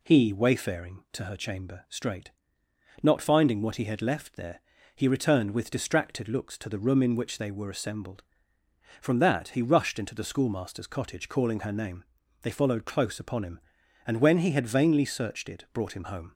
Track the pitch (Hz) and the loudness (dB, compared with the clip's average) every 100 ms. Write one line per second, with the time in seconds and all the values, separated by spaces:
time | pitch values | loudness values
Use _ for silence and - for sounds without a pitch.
0 | - 156 110 98 120 123 - 87 90 95 | 6 6 6 2 2 2 -2 -8 -10 -16
1 | _ - 92 98 - 95 92 92 _ - | _ -12 -10 -8 -8 -8 -10 -14 _ -6
2 | 127 92 - _ _ _ _ _ _ - | -6 -6 -14 _ _ _ _ _ _ 0
3 | 151 147 - 156 151 104 110 - 107 107 | 2 2 4 4 6 2 -2 -4 -6 -4
4 | 110 147 - - 87 85 _ _ _ - | -4 -4 -8 -12 -12 -12 _ _ _ 0
5 | 131 131 - 143 104 113 - 123 - 160 | 0 2 4 4 2 -4 -4 -6 0 0
6 | - - 107 123 - - 110 104 113 135 | 0 -10 -6 -6 -6 -14 -8 -2 2 4
7 | 127 117 113 - 107 101 101 92 - 107 | 4 0 -4 -6 -8 -6 -8 -8 -8 -8
8 | 95 98 _ _ _ _ _ _ _ - | -10 -16 _ _ _ _ _ _ _ -10
9 | - 123 175 90 - 131 120 160 - - | 0 4 4 2 -2 -4 2 2 2 -6
10 | 98 107 104 - 127 95 92 - - - | -8 -8 -6 -2 -2 -4 -10 -14 -10 -8
11 | 120 - - - 120 107 104 104 104 90 | -8 -10 -4 -2 0 -2 -4 -6 -6 -10
12 | - _ _ _ - - 139 113 - - | -18 _ _ _ -8 0 0 0 -2 -2
13 | 113 - - 120 90 82 _ _ _ _ | -2 -4 -6 -6 -6 -12 _ _ _ _
14 | - 113 147 175 180 143 120 131 160 147 | -4 6 6 8 4 2 2 4 6 4
15 | 135 - 117 - - 92 - - 101 98 | 2 -2 -6 -6 -10 -12 -8 -4 -4 -6
16 | 87 95 85 | -8 -10 -10